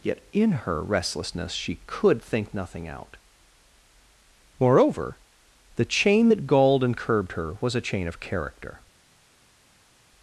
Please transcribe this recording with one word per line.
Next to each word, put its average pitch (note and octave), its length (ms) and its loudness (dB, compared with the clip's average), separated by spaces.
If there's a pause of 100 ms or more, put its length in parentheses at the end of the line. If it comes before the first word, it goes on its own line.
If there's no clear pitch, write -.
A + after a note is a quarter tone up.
Yet - 300 -6
in G#3+ 200 2
her F2 320 -2
restlessness F2 680 -4
she - 320 -8
could D#3 360 0
think G#2+ 320 -6
nothing E2+ 340 -10
out. - 300 -16 (1400)
Moreover, C3 600 4 (560)
the A#2+ 100 0
chain A3 440 4
that G#3 200 2
galled C3+ 360 4
and B2 120 0
curbed G#2+ 380 -2
her E2 280 -8
was B2 140 -2
a A#2+ 60 0
chain F#2 260 -4
of E2+ 120 -8
character. - 600 -8 (1400)